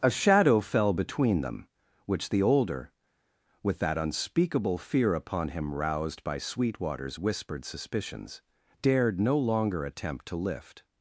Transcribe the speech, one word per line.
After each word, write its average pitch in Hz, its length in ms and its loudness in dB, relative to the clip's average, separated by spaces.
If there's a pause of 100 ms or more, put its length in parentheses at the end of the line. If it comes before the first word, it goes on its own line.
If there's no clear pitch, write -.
A 131 60 4
shadow 170 520 6
fell 104 320 2
between 95 480 2
them, 57 260 -6 (400)
which 92 220 -2
the 101 120 2
older, 95 500 2 (680)
with 95 180 -2
that 78 180 0
unspeakable 98 800 -2
fear 117 360 0
upon 82 360 -2
him 73 260 -4
roused 78 480 -4
by 73 160 -6
Sweetwater's 78 800 -6
whispered 80 480 -6
suspicions, - 800 -10 (400)
dared 123 360 2
no 127 200 2
longer 110 440 0
attempt 71 440 -6
to 87 100 -6
lift. 85 460 -6 (180)